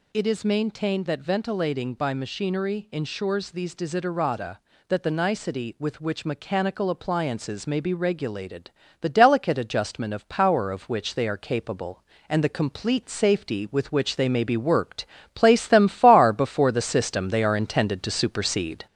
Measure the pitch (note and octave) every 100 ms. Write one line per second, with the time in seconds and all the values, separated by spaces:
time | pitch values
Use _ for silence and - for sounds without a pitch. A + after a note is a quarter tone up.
0 | _ A3 G#3 A3 G#3 G#3 A3 - G#3 F#3+
1 | F3+ D3 D3 G3+ A3+ G3+ D#3+ C3 B2 A#2+
2 | C#3+ C3+ C3 - G3 F#3+ G3 G#3 G#3 D3+
3 | D3+ - G3 G3+ F#3+ F3 F3 - E3+ F3
4 | F3+ E3+ D3+ A2+ F2+ F#2+ _ _ _ F#3
5 | D#3+ D#3 F3+ G#3+ - C3 A#2 - D3 -
6 | D#3+ D#3 D#3 C#3+ - G3 F#3+ - F#3+ E3+
7 | - F3 D#3 A2+ - G#2 D3 D3 D#3+ F3
8 | F3 E3 C3 G2+ F#2+ F2+ - _ _ _
9 | D#3+ F3 B3 C#4 - C3 A#2 A#2+ G#2 -
10 | A2 G#2 _ - F#3+ D3+ G2 F#2+ - A2+
11 | - - A2+ G#2 - A#2+ A2 F#2+ F2+ F2+
12 | _ _ _ D#3 D3+ - D3 - A3 B3+
13 | - - G#3 G3+ - G2+ G#2 C#3 - D3
14 | C3+ - C3 B2 A2+ A#2 C3+ C#3+ F2+ -
15 | - - - - A3+ A#3 - A3 G3+ -
16 | B3 G#3+ A#2 G#2+ C3+ - C3+ A#2 - C3+
17 | - G2 F#2+ A2+ G#2+ G#2+ A2 - G#2 F#2+
18 | - - A#2 - G2 G#2 E2 - -